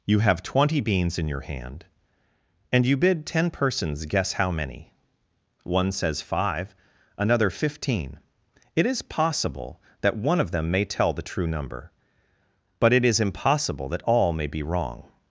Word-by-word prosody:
You 105 0 +4
have 95 -5 +3
twenty 145 - +2
beans 90 -6 0
in 80 - -2
your 70 -2 -4
hand, 70 -1 -10 0.9
and 125 0 +5
you 135 +2 +4
bid 175 0 +3
ten 165 +1 +1
persons 85 - -2
guess 95 +4 0
how 95 -2 0
many: 75 -7 -6 0.7
one 95 +2 +1
says 85 -5 -2
five, 95 +2 -3 0.4
another 110 0 +3
fifteen; 115 - -3 0.6
it 165 - +4
is 255 0 0
possible 150 - -2 0.2
that - - +2
one - - +1
of - - 0
them 80 0 -2
may 95 +3 +2
tell - - +1
the - - -7
true 90 -3 -4
number; 75 -5 -6 0.9
but 115 +1 +6
it 125 -1 +5
is 115 -2 +5
impossible 110 - 0
that - - -4
all 115 -7 +3
may 80 -2 -3
be 75 +1 -5
wrong. 75 -6 -5
95 Hz, 160 wpm, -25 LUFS, 80-125 Hz, 0.9 s, but